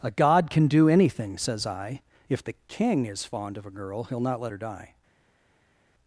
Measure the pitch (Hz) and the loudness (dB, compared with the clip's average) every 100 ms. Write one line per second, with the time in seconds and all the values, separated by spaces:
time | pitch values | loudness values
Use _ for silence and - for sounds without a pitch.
0 | 127 - 147 170 165 160 151 151 156 170 | -6 2 6 6 4 2 4 6 6 6
1 | 165 - 101 95 - 110 110 95 101 139 | 4 0 -10 -6 -6 -6 -6 -8 -10 -12
2 | _ _ _ 135 - - _ - 233 143 | _ _ _ -6 -6 -14 _ -4 0 0
3 | 113 98 - 113 101 101 101 98 95 101 | -2 -8 -10 -8 -8 -10 -14 -12 -10 -10
4 | 120 123 127 123 117 101 113 92 - _ | -8 -4 -4 -4 -8 -10 -12 -12 -18 _
5 | _ _ _ _ _ _ _ _ _ _ | _ _ _ _ _ _ _ _ _ _